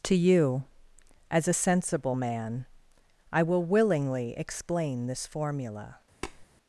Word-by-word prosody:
To 195 - +4
you, 170 -7 +4 0.7
as 165 0 +2
a 175 - +4
sensible 170 -7 +1
man, 120 0 -5 0.7
I 160 - +4
will 175 +1 +2
willingly 150 - +2
explain 160 -6 -4
this 130 0 -5
formula. 135 -9 -7
150 Hz, 110 wpm, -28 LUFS, 125-175 Hz, 0.7 s, To